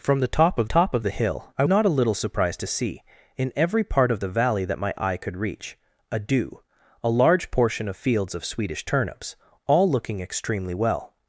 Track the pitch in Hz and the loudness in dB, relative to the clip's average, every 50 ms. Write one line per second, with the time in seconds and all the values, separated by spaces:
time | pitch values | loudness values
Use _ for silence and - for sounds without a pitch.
0 | - - 139 139 131 - - - 160 180 - - 113 110 - 165 180 190 - 117 | 2 2 2 2 2 0 2 4 4 4 4 0 -2 2 4 2 2 4 0 0
1 | 113 101 - - 117 98 76 64 - - _ - 139 165 190 208 220 196 156 135 | -2 -2 -2 0 -2 0 -2 -4 -10 -10 _ 0 2 2 4 4 4 2 2 4
2 | 123 117 104 - - 104 - - 95 87 85 - - 92 - - 123 104 76 - | 2 2 0 0 -4 -4 0 0 0 0 0 -4 -6 -6 -4 -4 -4 -4 -4 -8
3 | _ _ _ _ _ _ _ - 131 131 - 139 160 170 202 226 214 _ - 135 | _ _ _ _ _ _ _ -4 -4 -4 0 0 0 2 2 0 0 _ 2 2
4 | 127 120 117 101 98 92 92 113 120 127 113 101 95 87 95 64 101 101 - - | 4 2 2 -2 -2 -2 0 0 0 2 0 0 0 -2 -2 -2 -2 -4 -4 -2
5 | - 95 92 - - - 87 90 107 101 76 _ - - - _ _ _ _ _ | -2 -2 -2 -4 -6 -8 -6 -4 -4 -6 -6 _ -14 -18 -18 _ _ _ _ _
6 | _ _ - 110 104 - 135 127 98 - - - _ _ _ _ _ _ _ _ | _ _ -6 -6 -2 0 0 0 0 -2 -8 -16 _ _ _ _ _ _ _ _
7 | - 117 113 120 123 151 180 175 - - - - 120 113 - - 110 104 95 - | -2 0 4 4 6 6 4 2 0 -2 2 2 2 2 2 -4 -6 -6 -6 -2
8 | - 131 120 104 98 90 - 87 - - - - 107 92 76 - - - - 139 | 0 0 2 2 0 -2 -6 -8 -8 -6 -4 -4 -4 -4 -4 -8 -6 -2 -2 0
9 | 117 87 - _ - - - _ _ _ _ _ _ - 139 170 196 190 143 120 | 0 -2 -6 _ -14 -14 -14 _ _ _ _ _ _ 2 2 4 4 2 2 0
10 | - - 107 95 90 - - - - - 113 98 92 92 90 92 110 113 92 69 | -2 -4 -6 -6 -8 -8 -8 -8 -4 -4 -4 -4 -4 -4 -2 0 0 0 0 -2
11 | - - _ _ _ | -4 -12 _ _ _